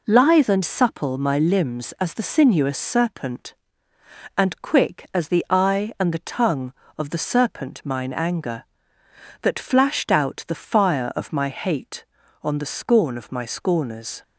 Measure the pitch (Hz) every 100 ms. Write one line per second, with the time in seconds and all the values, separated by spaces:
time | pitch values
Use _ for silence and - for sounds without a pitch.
0 | - 226 277 330 254 196 185 - 247 -
1 | 139 131 139 143 160 196 139 120 117 -
2 | 180 - - - 285 175 139 139 - 240
3 | 240 - 127 120 - _ _ _ _ _
4 | _ - - - 190 - - 294 160 -
5 | - 180 156 175 - 185 190 196 214 -
6 | 180 160 - - 233 139 127 _ _ -
7 | 147 170 - 240 247 - 135 143 143 131
8 | 127 - 170 175 127 117 - _ _ _
9 | _ - - - 208 - - 254 277 -
10 | - 170 139 - - 170 - 220 202 143
11 | 123 - - 151 139 - 190 147 - -
12 | _ _ _ _ 151 147 143 - - 233
13 | 151 120 - 127 120 - - 170 131 113
14 | 113 - _